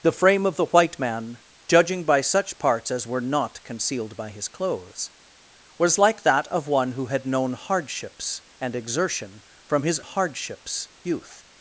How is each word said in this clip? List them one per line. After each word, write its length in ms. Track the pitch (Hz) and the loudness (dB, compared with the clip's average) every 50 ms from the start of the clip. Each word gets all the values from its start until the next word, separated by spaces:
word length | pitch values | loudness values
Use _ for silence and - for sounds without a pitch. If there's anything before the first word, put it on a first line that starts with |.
| - | 2
The 80 | 165 | 2
frame 360 | - - 185 190 196 196 196 | 2 6 4 6 6 6 2
of 80 | 196 165 | 0 0
the 100 | - 170 | 0 -2
white 320 | - - 170 175 165 - | 4 6 4 4 4 0
man, 400 | - 135 120 113 113 113 117 120 - _ _ _ _ - | -4 -4 -2 -2 -4 -6 -10 -12 -16 _ _ _ _ 0
judging 380 | - 170 165 170 165 185 180 165 | 6 6 6 6 6 -2 -4 2
by 160 | 156 143 139 | 2 2 4
such 360 | 135 - - 196 196 - - | 2 2 0 0 0 -2 -8
parts 320 | _ - 139 117 113 - - | _ 2 2 2 2 -2 -4
as 160 | 127 123 113 | -6 -4 -4
were 160 | 117 123 127 | -4 -4 -4
not 400 | 123 127 143 147 123 113 - - - | -2 0 0 0 -2 -2 -6 -16 -14
concealed 500 | - 120 113 - - 139 123 110 107 104 | -12 -8 -6 -6 -4 -4 -4 -6 -6 -8
by 140 | - 107 107 | -10 -10 -10
his 180 | 98 104 - | -10 -12 -12
clothes, 640 | - - - 185 185 143 95 90 92 - - - - - - - - - - - - - - - - - | -12 -8 -6 -4 -4 -4 -6 -8 -14 -12 -12 -12 -12 -14 -20 -20 -20 -20 -20 -20 -20 -20 -20 -20 -20 -2
was 220 | - 170 170 - 202 | 2 2 2 6 6
like 240 | 202 220 220 - - | 4 4 4 4 2
that 240 | 156 131 143 151 | 4 4 4 0
of 220 | - - 175 139 147 | -2 -4 -4 -2 2
one 240 | 143 135 127 127 120 | 2 2 2 0 -2
who 140 | 131 131 | -6 -4
had 180 | 120 139 131 131 | -2 -2 -4 -2
known 280 | 135 131 131 131 127 127 | 0 0 0 0 0 -4
hardships 880 | - - - 196 185 151 123 - - - 98 - - - - - - - - - - | -8 -4 -2 -2 -2 -2 -6 -10 -10 -10 -12 -12 -10 -8 -8 -8 -10 -12 -20 -10 -6
and 160 | 131 127 113 | -6 -4 -4
exertion 680 | 123 117 117 117 151 185 190 - - 117 95 98 107 - - - - - | -6 -6 -4 -2 -2 -2 -2 -2 -6 -8 -10 -16 -20 -20 -20 -20 -20 -4
from 160 | - 202 - 139 | 0 0 0 2
his 160 | 165 170 - | 0 -2 -2
hardships 880 | - - - 196 190 165 127 - - - 110 - - - - - - - - - - | -6 -6 -2 -2 -2 -2 -2 -8 -10 -10 -12 -14 -10 -10 -8 -8 -10 -12 -16 -10 -6
youth. 380 | 175 165 - - - - - - - - - | -4 -4 -4 -6 -14 -20 -20 -20 -20 -20 -20